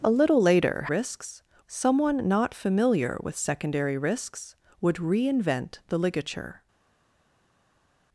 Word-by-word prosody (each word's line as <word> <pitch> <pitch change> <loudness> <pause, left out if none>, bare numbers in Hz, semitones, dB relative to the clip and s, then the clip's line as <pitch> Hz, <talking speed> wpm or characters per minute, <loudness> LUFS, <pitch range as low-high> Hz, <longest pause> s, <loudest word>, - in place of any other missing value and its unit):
A - - +4
little 285 +3 +5
later, 175 -5 +3
risks, 155 - -5 0.2
someone 270 -1 +1
not 210 +6 +1
familiar 200 - +1
with - - -8
secondary 145 -2 -2
risks 155 - -5 0.2
would 175 -2 +1
reinvent 205 - -1
the 170 - -1
ligature. 160 -4 -4
190 Hz, 105 wpm, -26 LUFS, 155-250 Hz, 0.2 s, little